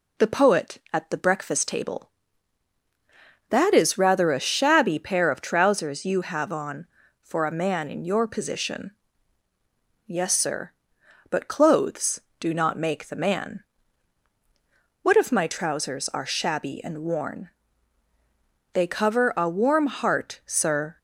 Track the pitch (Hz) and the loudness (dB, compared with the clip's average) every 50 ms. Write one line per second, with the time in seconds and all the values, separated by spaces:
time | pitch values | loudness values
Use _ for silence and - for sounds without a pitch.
0 | _ _ _ _ 233 220 - - 277 262 185 156 - _ - - _ _ - 160 | _ _ _ _ -2 0 2 4 6 6 6 4 0 _ -18 -20 _ _ -6 -6
1 | - _ - 165 - 185 190 - - - 151 139 - - - - - - - - | -4 _ -8 0 2 2 2 2 -2 -4 -4 -4 -2 -4 -4 -6 -6 -6 -8 -10
2 | - _ _ _ _ _ _ _ _ _ _ _ _ _ _ _ _ _ _ _ | -12 _ _ _ _ _ _ _ _ _ _ _ _ _ _ _ _ _ _ _
3 | _ _ _ - - - _ _ _ _ - 240 330 403 381 247 - - - - | _ _ _ -20 -20 -20 _ _ _ _ 2 4 4 6 6 6 4 4 2 2
4 | 185 185 190 185 180 165 139 131 - - - - 269 285 320 320 254 208 156 147 | 4 4 4 4 4 2 2 0 -2 -4 -2 2 2 4 4 4 4 2 -2 -4
5 | - - 196 180 175 156 127 - - - - 170 180 202 208 196 175 151 139 147 | -4 -2 0 2 2 2 0 -2 -4 -2 2 4 4 4 2 0 -4 -8 -8 -6
6 | - 185 190 185 170 - 180 151 147 - 170 156 147 147 139 147 170 _ _ _ | -4 -2 -2 -2 -2 -4 -6 -6 -4 -4 -6 -8 -8 -8 -10 -12 -14 _ _ _
7 | _ _ _ _ _ _ - 165 156 151 165 160 175 196 190 170 151 147 - - | _ _ _ _ _ _ -2 -2 -2 -2 -2 -2 -2 -2 -2 -2 -4 -6 -8 -8
8 | 160 170 196 220 233 220 - 226 151 143 - 175 - - - - - 196 _ _ | -6 -2 -2 -2 -2 -2 -4 -8 -6 -6 -6 -6 -6 -8 -8 -10 -12 -14 _ _
9 | _ _ _ _ _ _ _ _ _ _ _ _ _ _ _ _ _ _ _ _ | _ _ _ _ _ _ _ _ _ _ _ _ _ _ _ _ _ _ _ _
10 | _ - 175 170 180 185 - - - 143 - - - - _ _ _ _ _ _ | _ -8 -4 -4 -2 0 0 0 0 -2 -4 -6 -8 -12 _ _ _ _ _ _
11 | _ _ _ _ _ _ - 180 - - - - 294 320 277 147 139 - - - | _ _ _ _ _ _ -2 -2 -2 -4 2 4 6 6 6 4 2 -2 -4 -4
12 | - - - - _ _ _ _ - 165 160 165 165 160 - - 160 160 147 - | -4 -4 -4 -6 _ _ _ _ -4 -4 0 0 0 0 0 -2 -4 -4 -4 -6
13 | - - 147 151 156 196 190 - - - - 196 _ _ _ _ _ _ _ _ | -10 -12 -8 -4 -2 -2 -2 -2 -6 -10 -14 -16 _ _ _ _ _ _ _ _
14 | _ _ _ _ _ _ _ _ _ _ _ _ _ _ _ _ _ _ _ _ | _ _ _ _ _ _ _ _ _ _ _ _ _ _ _ _ _ _ _ _
15 | _ 339 403 440 - - 254 202 170 165 - - 185 160 147 151 - 160 131 139 | _ 6 6 6 4 4 0 0 0 0 -4 -4 -2 -2 -2 -2 -4 -6 -6 -6
16 | - - - 143 135 - - - - 180 156 147 - 139 - - - - 160 151 | -6 -6 -4 -6 -6 -4 -6 -2 -2 -2 -2 -2 -4 -8 -10 -8 -8 -8 -8 -6
17 | 156 165 170 151 135 - - - 185 175 _ _ _ _ _ _ _ _ _ _ | -4 -4 -4 -4 -4 -6 -8 -12 -16 -18 _ _ _ _ _ _ _ _ _ _
18 | _ _ _ _ _ _ _ _ _ _ _ _ _ _ _ 185 175 175 - - | _ _ _ _ _ _ _ _ _ _ _ _ _ _ _ -2 -2 -2 -2 0
19 | 214 214 214 247 247 247 - - 175 170 170 190 226 269 302 311 302 254 - - | 0 2 2 2 0 2 0 0 -2 -2 0 0 2 2 4 2 2 0 -2 -2
20 | - 202 160 135 - - - - _ - - - - 165 151 147 151 156 165 _ | 0 0 0 0 -2 -6 -16 -18 _ -6 -4 -2 0 0 0 0 -2 -6 -10 _